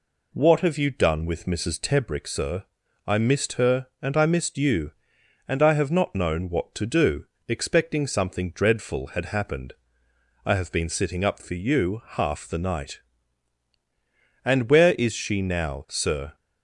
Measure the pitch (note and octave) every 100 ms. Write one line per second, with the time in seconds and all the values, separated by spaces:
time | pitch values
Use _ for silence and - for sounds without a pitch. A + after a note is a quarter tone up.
0 | _ _ _ A#2+ D#3 D#3+ F3+ D3 C#3+ -
1 | E2+ D#2 E2 E2 - F2 F2 D#2 - C#3+
2 | - C#2+ - - C#2+ F2+ - _ _ _
3 | - G#2+ A2+ C#3+ - - B2 B2+ B2+ _
4 | C3+ D3+ D#3 E3+ - - C#3+ F#2 D2 _
5 | _ _ _ _ - C3+ D3+ D3+ C#3 F3
6 | F3 G2 E2+ D#2+ F#2 E2+ - - G#2+ D#3+
7 | B2+ C#2+ - _ - A#2 - E3+ E3 D3+
8 | D3 - F#2 - F2+ - G2+ A2+ - C#2+
9 | C2+ - - G#2 G2+ C#2 C2 - _ _
10 | _ _ _ _ G#2+ G2+ F2+ F2 E2 -
11 | F#2 F2+ G2 - - F2+ G#2 D3 F2+ A2
12 | - - D#2+ D2 - E2 F#2 E2 C#2+ -
13 | _ _ _ _ _ _ _ _ _ _
14 | _ _ _ _ B2 C3 A2+ D3 F3 -
15 | A#2 - - G2+ F#2+ F2 D#2 C#2 - -
16 | F#2 D2 C#2+ _ _ _